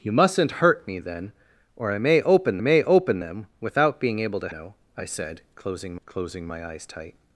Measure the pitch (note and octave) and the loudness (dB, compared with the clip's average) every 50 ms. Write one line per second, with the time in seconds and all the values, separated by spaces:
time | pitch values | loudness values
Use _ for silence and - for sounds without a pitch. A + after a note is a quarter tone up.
0 | - G#2+ G#2 C3+ F#3 F#3+ - G3 E3 C3 - - E3 F3 D#3 - - - F#2+ F2+ | -4 0 4 4 4 4 4 2 0 0 0 2 4 4 4 2 -4 -10 -10 -8
1 | E2 F2 E2+ E2+ F#2 G#2+ _ _ _ _ _ _ _ _ _ - A#2 G#2 G2+ G#2 | -8 -10 -10 -10 -10 -12 _ _ _ _ _ _ _ _ _ -6 -4 -2 -2 0
2 | A2+ D3 E3 D#3 - D#3 F#3+ F#3 F#3 - G2 F2+ A2 C3+ D#3+ D#3 - - F3+ F#3 | 2 4 4 4 6 6 4 4 4 0 -2 0 2 4 4 4 6 6 4 4
3 | F3+ - G#2+ F#2 F2 E2 F2 G#2+ G#2 _ _ _ A2+ G#2+ - C#3+ D3 D3+ C3 _ | 4 4 -2 -2 -4 -8 -10 -12 -14 _ _ _ -10 -4 2 2 2 2 2 _
4 | - B2 A2 G#2+ A2 G#2+ G2+ F#2+ F#2 F2 E2+ D#2 D#2+ F#2 G2+ _ _ _ _ - | -2 -2 -2 -2 -4 -4 -4 -6 -6 -8 -10 -12 -14 -16 -18 _ _ _ _ -12
5 | F#2 - - - F2+ D#2 D#2+ - _ _ _ - - G2 F#2 E2+ - F#2 F2 F2 | -10 -10 -8 -8 -8 -8 -10 -14 _ _ _ -10 -8 -8 -8 -8 -10 -12 -12 -14
6 | _ - - F#2+ F2+ E2 - F#2 E2 E2+ E2 E2 E2+ E2 D#2+ D2+ - - - D#2+ | _ -10 -8 -8 -8 -6 -8 -10 -10 -10 -10 -10 -12 -12 -12 -14 -16 -16 -14 -14
7 | D#2+ E2+ _ _ _ _ _ | -14 -16 _ _ _ _ _